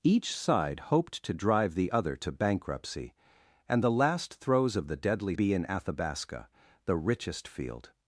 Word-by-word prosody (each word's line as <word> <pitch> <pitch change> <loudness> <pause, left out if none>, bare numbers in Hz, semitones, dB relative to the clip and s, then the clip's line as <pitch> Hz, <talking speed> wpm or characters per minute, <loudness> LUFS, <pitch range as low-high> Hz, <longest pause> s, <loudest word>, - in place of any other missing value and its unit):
Each 205 +10 +4
side - - +1
hoped 165 +2 +1
to - - -3
drive 105 -3 +2
the 90 -1 +1
other 85 -12 +1
to - - -6
bankruptcy; 95 -7 -3 0.6
and 120 -1 +3
the 120 - +5
last 150 +8 +2
throes 130 -4 +2
of 95 -8 -2
the 80 - -4
deadly 100 +4 -1
be 100 +2 +2
in 90 -4 0
Athabasca, - - -5 0.4
the 95 - +1
richest 105 +9 -2
field. - - -10
105 Hz, 165 wpm, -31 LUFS, 85-125 Hz, 0.6 s, the